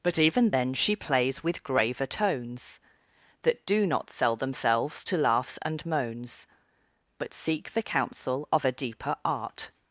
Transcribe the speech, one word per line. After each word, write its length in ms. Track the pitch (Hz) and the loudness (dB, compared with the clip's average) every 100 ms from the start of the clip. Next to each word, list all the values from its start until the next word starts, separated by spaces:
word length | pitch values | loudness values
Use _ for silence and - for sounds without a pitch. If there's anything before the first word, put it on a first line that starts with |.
But 140 | 175 165 | 0 4
even 340 | 156 247 233 | 4 6 4
then 240 | 131 127 | 2 0
she 220 | 131 - | 0 0
plays 480 | 208 - 131 127 135 | -2 0 2 2 0
with 200 | 165 165 | -4 -4
graver 420 | - 127 113 123 | 0 2 2 0
tones 760 | 135 - 208 139 120 123 - - _ _ _ _ _ _ | -4 0 0 0 -4 -6 -6 -8 _ _ _ _ _ _
That 240 | - - | 0 0
do 200 | - 208 | 0 2
not 240 | 196 131 - | 2 0 -2
sell 260 | - 123 | 0 0
themselves 680 | 113 135 131 120 117 143 - | 2 -2 0 2 2 0 -4
to 140 | - 175 | -2 2
laughs 420 | 135 117 - - | 4 2 0 -4
and 220 | 156 156 | -4 -4
moans 640 | 165 156 120 117 123 - - _ _ _ _ _ _ _ | -2 -2 -2 -6 -6 -8 -10 _ _ _ _ _ _ _
But 140 | - | -6
seek 400 | - - 160 - | -2 -2 -2 -2
the 100 | 226 | -6
counsel 640 | - 151 123 - - 131 151 | 0 0 0 -4 -4 -4 0
of 120 | 156 | 2
a 80 | 131 | 2
deeper 440 | 127 123 - 143 151 | -2 -6 -4 -6 -4
art. 460 | - 131 107 - - _ _ | -2 -2 -6 -8 -12 _ _